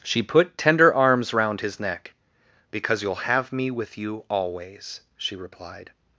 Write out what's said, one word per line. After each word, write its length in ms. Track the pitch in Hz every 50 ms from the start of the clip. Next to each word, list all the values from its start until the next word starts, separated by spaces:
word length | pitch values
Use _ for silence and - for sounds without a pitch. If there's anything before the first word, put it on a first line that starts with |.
| _
She 200 | - - 117 107
put 340 | - - 156 180 175 _
tender 360 | - - 151 160 165 165 165 -
arms 400 | 135 131 131 127 123 120 - -
round 280 | 113 110 107 104 98
his 200 | - 104 95 -
neck. 340 | 104 98 87 85 _ - _ _ _ _ _ _ _ _ _ _ _ _
"Because 300 | - 107 - - 113 101
you'll 140 | 101 101 92
have 360 | - - 123 120 135 127 -
me 180 | 135 131 131 131
with 280 | 127 117 107 - -
you 260 | 104 107 107 107 107 - _
always," 720 | 107 98 92 90 90 87 87 95 98 104 - - - - _ _ _
she 180 | _ - - 104
replied. 560 | 92 95 - - - 90 85 90 90 92 - _ _ _ _ _